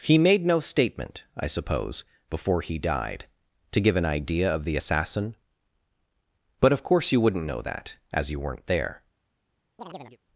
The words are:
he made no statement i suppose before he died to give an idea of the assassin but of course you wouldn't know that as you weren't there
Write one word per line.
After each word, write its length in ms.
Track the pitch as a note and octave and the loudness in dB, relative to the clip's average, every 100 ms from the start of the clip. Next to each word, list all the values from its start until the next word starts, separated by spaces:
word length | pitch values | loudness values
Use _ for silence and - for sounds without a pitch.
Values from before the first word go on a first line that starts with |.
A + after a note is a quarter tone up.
he 160 | - D#3+ | 6 6
made 280 | F3 G3+ | 6 4
no 140 | E3+ E3+ | 2 0
statement 640 | - - A#2+ - B1+ - - - | 0 0 0 -2 -10 -12 -14 -6
i 80 | |
suppose 600 | - - - C2+ G#1 A#1 - _ _ | -4 -4 -2 -2 -2 -8 -10 _ _
before 300 | D#2+ - F2 | -6 0 -2
he 180 | E2 D#2+ | -2 -4
died 460 | D#2+ C#2 G#1+ G1+ - _ _ _ _ | -2 -2 -4 -10 -16 _ _ _ _
to 100 | A#2 | 2
give 140 | G#2 | 4
an 100 | F2+ | 2
idea 480 | E2 D2+ D2 E2 F#2 | 0 -2 -2 0 0
of 120 | D#2+ | 0
the 120 | D2+ | -2
assassin 600 | D2 - D2+ D#2+ G#2+ G#2+ A2+ _ _ _ _ _ _ _ _ _ _ _ _ | -2 0 -2 -2 -4 -4 -8 _ _ _ _ _ _ _ _ _ _ _ _
but 100 | C3 | 2
of 120 | C#3 | 2
course 280 | - F3+ - | 2 2 4
you 80 | B2+ | 4
wouldn't 260 | A2 F#2+ | 4 2
know 160 | D#2+ A#1+ | -6 -6
that 360 | - - - - _ | -8 -10 -14 -18 _
as 180 | D#2 D2 | -4 -2
you 80 | D2 | -4
weren't 280 | C#2+ - - | -6 -8 -2
there 360 | F2 A#1 - _ _ _ _ _ _ _ - F3+ D#3 A#2 A#2 _ | -2 -2 -8 _ _ _ _ _ _ _ -18 -14 -14 -16 -20 _